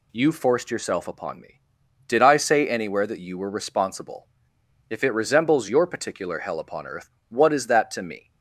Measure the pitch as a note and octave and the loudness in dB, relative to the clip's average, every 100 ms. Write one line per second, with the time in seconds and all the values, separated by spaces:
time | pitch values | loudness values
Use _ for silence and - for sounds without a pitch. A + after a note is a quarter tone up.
0 | _ A2 C#3+ D#3+ C3 B2 - A2+ - F2+ | _ 0 0 2 2 0 -2 -6 -2 -4
1 | F#2 - D2 B1 - _ _ _ _ _ | -4 -10 -12 -12 -20 _ _ _ _ _
2 | - A#2 B2+ D3 - D3 D3 A#2 G#2+ G2 | -2 4 6 6 4 2 2 -2 -2 -2
3 | G#2 G#2 F2+ F#2 G2 G2+ - G#2+ F#2+ - | -2 -6 -10 -8 -6 -8 -4 -2 -2 -4
4 | D#2+ - _ _ _ _ _ _ _ A2 | -14 -16 _ _ _ _ _ _ _ -2
5 | C3+ A2 G#2 C#3+ E3 D3 G2 C3 F3 - | 0 0 2 2 4 0 2 0 0 -4
6 | - - F#2 D#2+ G2 E2 D#2 E2 C2+ D#2+ | -12 -10 -8 -6 -6 -8 -8 -10 -10 -14
7 | - _ _ A#2 D#3 D3 A#2 A#2 - - | -16 _ _ 4 4 4 4 2 2 -8
8 | F2+ B1+ _ _ | -10 -14 _ _